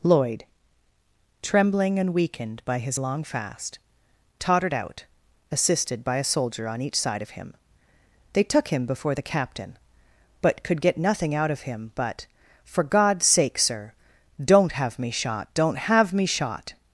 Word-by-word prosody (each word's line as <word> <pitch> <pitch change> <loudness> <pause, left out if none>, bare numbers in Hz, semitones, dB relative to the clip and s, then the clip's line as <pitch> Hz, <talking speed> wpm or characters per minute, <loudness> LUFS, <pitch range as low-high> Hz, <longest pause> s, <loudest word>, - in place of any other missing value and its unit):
Lloyd, 135 -10 +3 1.0
trembling 195 -1 +2
and 185 -1 0
weakened 120 -10 -3
by 125 -1 -2
his 130 +2 -3
long 135 +3 -4
fast, 155 - -8 0.6
tottered 180 0 +1
out, - - -6 0.5
assisted 125 -9 +1
by 125 -1 -1
a 140 - -2
soldier 115 -4 -1
on 115 +2 -6
each 140 +2 -5
side 105 0 0
of 105 - -12
him. - - -14 0.8
They 200 - +3
took 295 +7 +2
him 135 -8 -2
before 135 +3 -3
the 145 - -6
Captain, - - -6 0.6
but - - +1
could 175 -4 -1
get 180 0 +2
nothing 175 -4 0
out 155 +1 0
of 145 - -4
him 110 -4 -10
but: - - -5 0.4
"For 175 - -1
God's 200 +2 +4
sake, 130 - +6
sir, 110 -2 +1 0.5
don't 190 +2 +6
have 130 -4 -4
me 120 -2 -5
shot, 110 -3 -4
don't 160 0 +1
have 225 -3 +4
me 195 -1 +2
shot!" 185 - -3
150 Hz, 160 wpm, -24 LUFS, 125-185 Hz, 1.0 s, sake